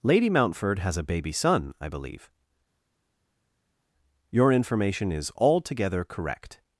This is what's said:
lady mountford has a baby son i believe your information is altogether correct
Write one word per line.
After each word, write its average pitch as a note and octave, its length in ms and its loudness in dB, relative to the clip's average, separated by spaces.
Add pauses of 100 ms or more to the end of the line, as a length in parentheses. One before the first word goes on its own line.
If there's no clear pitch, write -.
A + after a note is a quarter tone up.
lady G#3 280 4
mountford G2+ 480 2
has F2+ 180 -2
a E2+ 80 -4
baby D#2 280 -4
son F#2+ 460 0
i D2 120 -10
believe C#2 400 -12 (2000)
your B2+ 200 6
information G#2+ 580 0
is D2+ 260 -4
altogether A2+ 680 0
correct - 560 -10 (200)